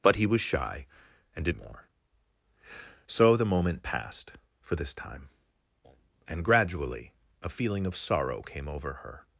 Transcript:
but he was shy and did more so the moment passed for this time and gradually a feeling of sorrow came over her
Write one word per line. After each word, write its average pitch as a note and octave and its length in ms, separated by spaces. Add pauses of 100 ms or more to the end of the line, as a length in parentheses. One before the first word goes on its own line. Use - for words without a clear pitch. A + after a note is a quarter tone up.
but G2+ 140
he G#2 100
was A2 160
shy A#1+ 460 (480)
and D2+ 100
did E2+ 100
more - 380 (1160)
so A#2 300
the A2+ 80
moment F2+ 380
passed - 500 (280)
for - 140
this - 200
time C2 340 (1000)
and E2+ 160
gradually D#2+ 680 (300)
a F2 60
feeling G2+ 380
of F2 100
sorrow B1+ 440
came C#2+ 280
over C#2+ 240 (100)
her - 220 (160)